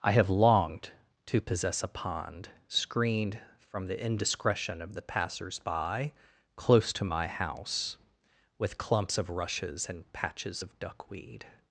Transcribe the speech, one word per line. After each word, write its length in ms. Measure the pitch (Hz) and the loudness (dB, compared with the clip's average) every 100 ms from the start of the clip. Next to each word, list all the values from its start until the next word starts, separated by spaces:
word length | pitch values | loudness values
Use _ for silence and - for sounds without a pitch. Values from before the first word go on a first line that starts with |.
I 100 | 101 | 6
have 160 | 104 95 | 6 6
longed 640 | 95 113 107 82 80 - - _ _ - | 8 8 8 4 -6 -14 -18 _ _ 0
to 120 | 113 | 0
possess 440 | - 90 92 - | 0 -2 -2 -2
a 40 | - | -6
pond, 640 | - 95 82 80 80 101 - _ | -6 -6 -6 -8 -12 -14 -18 _
screened 720 | - - 120 117 110 104 107 - _ | -4 0 0 2 2 0 -4 -12 _
from 260 | _ 101 | _ -8
the 180 | 95 98 | -4 -2
indiscretion 760 | 117 107 104 - 110 101 - 85 | 0 0 0 0 0 0 -4 -6
of 140 | 80 | -8
the 60 | 87 | -10
passers 560 | - 104 85 - 90 - | -4 -2 -2 -6 -10 -8
by, 540 | - 82 80 110 147 - - _ _ | -4 -2 -2 -4 -6 -8 -20 _ _
close 380 | - - 120 - | -4 6 6 6
to 120 | - | -4
my 220 | 98 82 85 | -2 -2 -2
house, 680 | - 87 65 - - - - _ _ _ _ _ _ | -2 -4 -4 -6 -6 -6 -10 _ _ _ _ _ _
with 200 | 104 - | -6 -4
clumps 400 | - 107 95 - | 2 2 2 -4
of 120 | 87 | -2
rushes 600 | 87 87 - 90 73 - | -4 -4 -6 -6 -6 -8
and 220 | 87 - | -8 -12
patches 500 | - 87 - 95 90 | -6 -6 -6 -10 -10
of 180 | 92 _ | -12 _
duckweed. 680 | 87 - - 98 - 113 - - _ | -12 -10 -14 -12 -14 -18 -18 -20 _